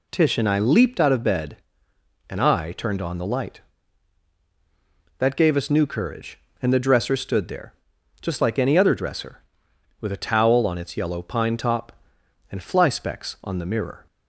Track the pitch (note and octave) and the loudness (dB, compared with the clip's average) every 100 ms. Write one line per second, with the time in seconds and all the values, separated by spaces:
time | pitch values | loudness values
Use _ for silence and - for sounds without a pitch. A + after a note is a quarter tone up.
0 | _ - D#3 - G#2+ G2 A2 G3 B3 - | _ 0 2 2 0 2 4 4 4 2
1 | D3 C3 A#2+ F2+ D2+ - _ _ _ _ | 2 2 0 -2 -4 -14 _ _ _ _
2 | _ _ - F#2+ C#3 A2 D#2+ F2+ A2 G2 | _ _ -10 0 0 0 -2 -6 -4 -4
3 | F2 F2 F#2 B2+ G#2+ - _ _ _ _ | -4 -4 -4 -4 -6 -12 _ _ _ _
4 | _ _ _ _ _ _ _ _ _ _ | _ _ _ _ _ _ _ _ _ _
5 | _ _ C3 C3+ D#3+ C#3+ - D3 D3 - | _ _ -2 4 2 2 2 2 2 -2
6 | E2+ - - - _ _ B2+ B2+ B2+ B2 | -6 -8 -16 -20 _ _ 0 2 4 2
7 | - C3 - A2+ F2 D2 - _ _ _ | 4 -4 0 -2 -2 -12 -12 _ _ _
8 | _ _ - D3+ B2+ A2+ B2+ D#3+ G3+ A2 | _ _ -8 0 0 2 2 4 4 0
9 | E2 - C2 - _ _ _ _ _ _ | -4 -8 -14 -18 _ _ _ _ _ _
10 | G#2 G2 - A2 A2+ A#2+ G#2+ F2 F2 - | -6 -6 -2 2 4 4 2 -4 -6 -6
11 | F2 F2 - A#2 A2+ A#2 B2 A#2 - - | -4 -6 -4 -2 0 0 -2 -2 -6 -20
12 | _ _ _ _ _ F#2+ - - E3 - | _ _ _ _ _ -10 -2 2 2 0
13 | - - - - - F#2 E2+ A2 E2+ - | -6 -8 -12 -10 -6 -4 -2 -4 -4 -10
14 | _ _ | _ _